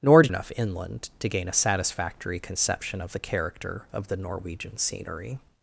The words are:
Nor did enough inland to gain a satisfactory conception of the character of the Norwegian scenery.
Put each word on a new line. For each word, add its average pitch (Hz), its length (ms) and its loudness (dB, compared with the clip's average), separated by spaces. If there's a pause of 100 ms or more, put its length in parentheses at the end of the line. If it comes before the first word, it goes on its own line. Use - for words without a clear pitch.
Nor 151 200 12
did 135 100 4
enough 95 300 -4
inland 98 540 -4 (100)
to 113 80 -2
gain 92 180 -2
a 90 60 -6
satisfactory 90 880 0
conception - 600 -2
of 90 120 -8
the 101 60 -4
character - 640 -4 (100)
of 104 160 -6
the 98 80 -2
Norwegian 92 600 -8
scenery. 107 640 -6 (240)